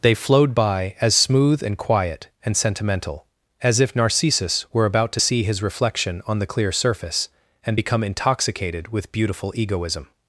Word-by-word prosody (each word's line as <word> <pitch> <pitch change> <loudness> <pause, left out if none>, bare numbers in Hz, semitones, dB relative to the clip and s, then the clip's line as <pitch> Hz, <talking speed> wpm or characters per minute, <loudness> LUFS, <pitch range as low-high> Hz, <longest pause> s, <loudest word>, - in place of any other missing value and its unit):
They 120 -2 +6
flowed 135 +3 +3
by 95 -4 0
as 115 -2 +3
smooth 140 +3 +5
and 105 -1 -4
quiet 95 -8 -2
and 105 -2 -2
sentimental 100 -3 -2 0.4
as 125 -1 +3
if 135 -1 +2
Narcissus 115 - +2
were 115 -2 +3
about 110 +2 +1
to - - 0
see 120 -2 +3
his 105 -2 -2
reflection 100 -4 -2
on 110 -1 -2
the 100 - -3
clear 100 0 -2
surface - - -1 0.4
and 115 -1 -2
become 115 +1 0
intoxicated 100 -5 -2
with 110 -2 -6
beautiful 100 -3 -3
egoism. 100 -7 -4
110 Hz, 165 wpm, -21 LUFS, 100-115 Hz, 0.4 s, They